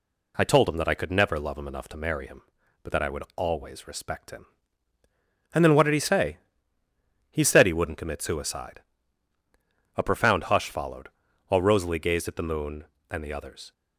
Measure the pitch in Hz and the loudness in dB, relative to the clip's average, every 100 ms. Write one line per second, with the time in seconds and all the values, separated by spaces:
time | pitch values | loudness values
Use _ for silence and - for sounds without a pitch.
0 | _ _ _ - 98 143 90 80 80 78 | _ _ _ -2 4 4 4 0 -2 -2
1 | 85 92 101 76 73 71 71 67 - 78 | 0 0 2 0 -6 -8 -10 -10 -12 -8
2 | 80 76 67 67 _ _ _ _ - 78 | -6 -6 -8 -18 _ _ _ _ -6 -4
3 | 73 71 76 - 87 80 71 67 - - | -2 -6 -12 -4 -2 -2 -6 -16 -14 -14
4 | - 78 - 110 - _ _ _ _ _ | -10 -10 -10 -18 -20 _ _ _ _ _
5 | _ _ _ _ _ 160 165 147 151 151 | _ _ _ _ _ 4 6 8 6 2
6 | - 196 76 80 _ _ _ _ _ _ | 2 2 2 -4 _ _ _ _ _ _
7 | _ _ _ - 151 - 107 80 80 76 | _ _ _ 0 4 6 4 2 -2 -4
8 | 80 76 - 80 67 71 62 - _ _ | -8 -8 -6 -6 -6 -10 -12 -18 _ _
9 | _ _ _ _ _ _ _ _ _ - | _ _ _ _ _ _ _ _ _ -6
10 | - 95 117 95 - 98 - - 69 64 | -2 2 4 2 2 0 0 -8 -8 -12
11 | 65 _ _ _ _ 95 95 107 87 82 | -18 _ _ _ _ 2 4 2 0 -4
12 | 85 85 - - 85 80 73 76 - _ | -2 -2 -4 -8 -6 -4 -6 -10 -16 _
13 | _ 85 73 73 67 - - _ _ | _ -10 -8 -10 -12 -18 -20 _ _